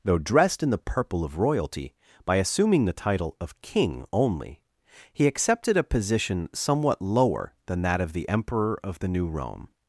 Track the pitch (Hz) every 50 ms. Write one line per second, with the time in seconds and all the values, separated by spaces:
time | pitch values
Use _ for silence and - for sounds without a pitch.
0 | _ 101 87 85 76 - 110 147 180 185 - - 160 143 110 90 _ - - 240
1 | 247 _ - 85 82 73 71 80 104 139 156 113 76 71 - - 69 - _ _
2 | _ _ - _ - - 92 95 95 - - - 202 220 202 156 117 92 - -
3 | - 104 101 92 87 80 - _ 90 - - _ - - - 220 151 87 65 62
4 | - _ - 104 131 123 190 73 - - - _ _ _ _ _ _ _ - -
5 | - _ _ - 147 143 - - - - 233 233 - 240 208 185 143 _ - 120
6 | 101 98 113 107 - - 98 90 82 - - - - - 143 147 151 - - _
7 | 92 95 104 123 131 117 76 52 50 - _ _ _ - 92 90 87 90 87 92
8 | 92 82 80 87 - - 101 110 107 - 120 110 107 110 107 - - 98 90 -
9 | - 92 90 90 87 85 78 73 65 58 50 50 - - _ _ _